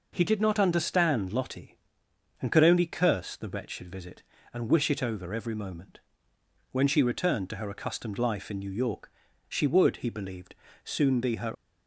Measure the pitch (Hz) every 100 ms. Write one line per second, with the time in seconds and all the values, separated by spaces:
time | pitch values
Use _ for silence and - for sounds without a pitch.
0 | _ - 175 208 214 208 190 170 - 185
1 | 170 131 95 110 127 - 135 _ _ _
2 | _ _ _ _ 127 165 160 175 170 -
3 | 180 101 - - 104 98 - - 90 92
4 | 87 - _ _ _ 120 113 156 - 143
5 | 123 107 87 110 110 107 98 85 95 -
6 | _ _ _ _ _ _ _ 131 135 156
7 | 123 120 180 120 95 95 107 98 120 -
8 | 113 104 120 101 - 101 98 98 127 95
9 | - _ _ _ _ - 139 170 156 -
10 | 120 104 95 92 - - - - - -
11 | 139 127 123 104 113 - _ _